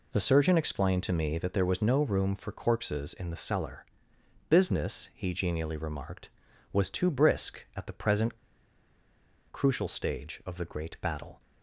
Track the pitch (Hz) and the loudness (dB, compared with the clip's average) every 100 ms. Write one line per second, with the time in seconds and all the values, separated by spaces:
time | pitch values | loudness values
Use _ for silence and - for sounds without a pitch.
0 | _ 104 - 139 143 175 - - 95 92 | _ -2 4 6 6 4 2 0 2 2
1 | - 85 78 80 92 101 90 92 107 135 | 2 0 0 0 -2 0 2 2 2 2
2 | 139 98 98 98 - - - 117 - 73 | 2 0 0 -2 -8 -4 -2 -2 -2 -4
3 | 73 - 87 82 - 101 76 73 - _ | -4 -6 -6 -4 -2 -2 -4 -10 -20 _
4 | _ _ _ - _ 170 185 87 85 - | _ _ _ -20 _ 4 4 0 0 -4
5 | - - 92 87 90 82 80 78 78 76 | -8 -6 -4 -2 -2 -2 -2 -4 -4 -6
6 | 64 - - _ _ - _ 98 98 - | -8 -14 -16 _ _ -20 _ 0 0 0
7 | 180 131 147 67 - - - - - - | 0 4 4 4 0 -4 -12 -10 -10 -4
8 | - 104 113 - _ _ _ _ _ _ | 0 2 2 -4 _ _ _ _ _ _
9 | _ _ _ _ _ - 139 127 90 - | _ _ _ _ _ 2 2 2 -4 -2
10 | 85 67 73 - - 87 85 76 80 - | -2 -4 -8 -10 -10 -6 -6 -4 -8 -4
11 | 85 76 65 - _ _ | -4 -4 -8 -16 _ _